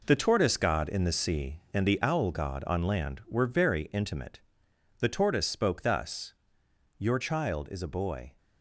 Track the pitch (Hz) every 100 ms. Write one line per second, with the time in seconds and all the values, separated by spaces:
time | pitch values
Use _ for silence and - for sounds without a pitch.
0 | - - - 226 143 - 90 78 76 98
1 | 87 - - 78 67 76 _ 101 95 98
2 | 123 170 98 78 71 69 - 85 87 101
3 | 71 67 - 113 127 143 180 82 76 101
4 | 104 73 - - _ _ _ _ _ _
5 | 120 - 202 123 - - 101 90 120 85
6 | 58 - - _ _ _ _ _ _ _
7 | 104 127 - 156 143 78 73 90 82 90
8 | 98 67 62 _ _ _